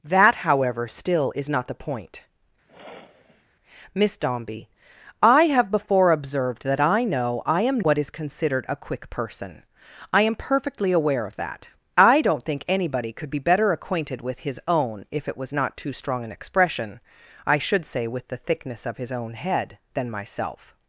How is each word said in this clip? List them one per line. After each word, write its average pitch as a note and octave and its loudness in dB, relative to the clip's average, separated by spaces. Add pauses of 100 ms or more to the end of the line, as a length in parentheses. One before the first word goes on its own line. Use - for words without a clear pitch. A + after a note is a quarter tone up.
That, F#3+ 6
however, B2+ 2
still, D3+ 0
is C#3 -4
not C3+ -2
the A#2+ -6
point. - -8 (1700)
Miss G#3 2
Dombey, A#2 -6 (540)
I C4 8
have B3 2
before F#3+ 4
observed C3+ -2
that C3+ 0
I F#3 2
know B2 -2
I E3 2
am C4 0
what D3+ 4
is D3 -2
considered C#3+ -4
a C#3+ -4
quick - -10
person. G2 -8 (500)
I G3+ 4
am A3 0
perfectly C4+ -2
aware D3 2
of G2 -12
that. - -10 (280)
I A#3 8
don't E3 0
think C#3+ -4
anybody C#3 -2
could C#3+ -10
be C#3+ -4
better F#3+ 4
acquainted D3+ -4
with B2 -8
his C3+ -6
own, B2 0
if D3 -6
it - -8
was C3 -6
not C#3 -2
too D3 -6
strong B2 -6
an A2+ -10
expression, B2 -2 (440)
I D3 2
should F3 0
say A#2 -2
with B2 -8
the B2 -8
thickness - -4
of A#2 -6
his B2 -6
own A#2 -6
head, B2+ -4 (160)
than B2 -4
myself. G2+ -6 (120)